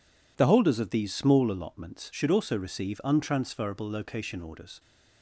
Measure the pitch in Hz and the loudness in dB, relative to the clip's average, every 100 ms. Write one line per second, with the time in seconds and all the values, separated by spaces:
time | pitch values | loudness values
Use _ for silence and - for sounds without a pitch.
0 | _ _ _ - 135 220 185 113 107 113 | _ _ _ 2 6 6 6 2 0 -2
1 | 104 - 135 139 120 95 80 - 85 - | -2 0 4 6 4 -2 -6 -10 -14 -14
2 | - - 139 202 - 110 92 - 95 104 | -14 -4 0 0 0 -4 -4 -6 -6 -4
3 | 135 151 - 139 127 - 104 98 107 107 | 2 0 2 -2 -2 -4 -6 -4 -6 -6
4 | 104 117 101 92 82 78 82 - _ _ | -6 -8 -6 -8 -10 -12 -16 -20 _ _
5 | _ _ | _ _